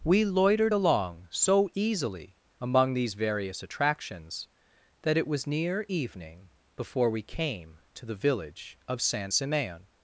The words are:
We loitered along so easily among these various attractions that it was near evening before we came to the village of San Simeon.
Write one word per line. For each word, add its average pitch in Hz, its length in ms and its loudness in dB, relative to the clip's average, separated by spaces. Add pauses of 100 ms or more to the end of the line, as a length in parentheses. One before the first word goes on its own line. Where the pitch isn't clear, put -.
We 202 220 4
loitered 208 480 4
along 104 580 2
so 196 460 4
easily 151 600 -2 (240)
among 131 320 4
these 123 220 0
various 101 480 -2
attractions 95 840 -4 (540)
that 156 160 2
it 160 100 0
was 147 180 -2
near 170 420 -2
evening 95 640 -6 (260)
before 120 340 0
we 110 140 0
came 90 560 -6 (160)
to - 100 -16
the 110 100 -6
village 98 640 -2 (100)
of 127 140 -4
San 98 300 -4
Simeon. 117 580 -4 (160)